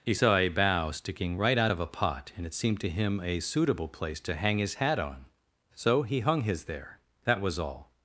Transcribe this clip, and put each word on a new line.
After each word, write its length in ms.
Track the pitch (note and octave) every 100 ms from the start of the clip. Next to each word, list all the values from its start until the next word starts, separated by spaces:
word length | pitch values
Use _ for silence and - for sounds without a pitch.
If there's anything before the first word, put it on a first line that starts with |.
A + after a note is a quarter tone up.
He 120 | -
saw 240 | G2 A#2+ G2
a 100 | F#2
bough 460 | E2+ G2 F2+ D#2+
sticking 440 | D2+ - F2+ F2+ F2+
right 220 | A2 B2
out 140 | A2+
of 100 | F2
a 60 | E2+
pot, 480 | - F#2 C2 - -
and 100 | E2
it 80 |
seemed 280 | - A#2 G2+
to 80 | G2
him 320 | E2 G#2 G2+
a 180 | F2 F2
suitable 480 | - D3+ D#3+ F2+ D#2+
place 320 | - D#2+ D#2
to 140 | - D#2
hang 220 | G#2 G#2
his 180 | G2+ -
hat 240 | C3+ C#3+
on: 240 | D2 C#2 C2+ _ _ _ _
so 280 | - A#2 B2+
he 180 | A#2+ C3
hung 220 | A2+ D#3+
his 240 | G#2+ E2+ -
there, 340 | D2+ C#2 - _ _
that 160 | - A2+
was 180 | G2 E2
all. 360 | D2+ C2+ - _